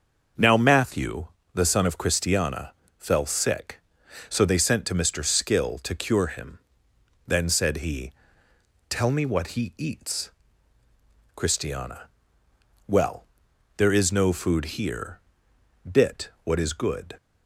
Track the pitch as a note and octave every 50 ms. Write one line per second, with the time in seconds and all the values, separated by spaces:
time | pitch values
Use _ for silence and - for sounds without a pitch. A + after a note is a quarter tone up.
0 | _ _ _ _ _ _ _ - G#2+ A2+ A2+ A2+ A#2 C3+ C#3 C3+ B2+ - - -
1 | - A1 G#1+ C#2+ E2+ - _ _ _ _ _ F2+ F2+ - - G#2+ F#2 F2+ - -
2 | - E2+ - - - F2+ F#2+ G2 F2 C#2+ B1+ - - - _ _ _ _ _ _
3 | - - F2+ D2+ C#2+ - - - - A#2+ - - - - - _ _ _ _ _
4 | _ _ - - - - - - G#2+ F2 F#2+ E2+ - - A#2+ G#2+ - - F#2 F2
5 | D#2+ - - E2 D2+ - - - - - A2 E2+ C2+ A#1+ A#1+ B1+ - - - -
6 | - - A#2 G2+ F2+ E2 - - A#1+ C2+ - - _ _ _ _ _ _ _ _
7 | _ _ _ _ _ - F2+ F2 E2+ E2+ - - F2+ D#2 D2 C#2+ D2+ D#2+ D2 C2
8 | B1 B1 _ _ _ _ _ _ _ _ _ _ _ _ _ _ _ _ - -
9 | B2 A#2+ C#3 D3+ D3+ C3+ G#2+ F2 F2 - - A#2+ A#2 F#2 _ - D3+ D#3 - -
10 | _ - - - - - _ _ _ _ _ _ _ _ _ _ _ _ _ _
11 | _ _ _ _ _ _ _ - - E2+ - - - D2 C#2 C2 B1 B1 - -
12 | - _ _ _ _ _ _ _ _ _ _ _ _ _ _ _ _ - G2 G2
13 | D2 - - - _ _ _ _ _ _ _ _ _ _ _ - G#2 G2+ G2 G#2
14 | G2 F2+ G2+ G2+ F#2+ F#2 F2+ - - F#2+ E2+ D#2+ C#2+ D2+ - - A2 D#2 A#1 A1+
15 | - - - _ _ _ _ _ _ _ _ _ _ _ _ _ _ F2+ F2+ G#2
16 | F#2+ - - - - - _ _ _ - D#2+ E2 E2 D#2+ D#2+ - B2 G2 D2 G1+
17 | - - - - _ _ _ _ _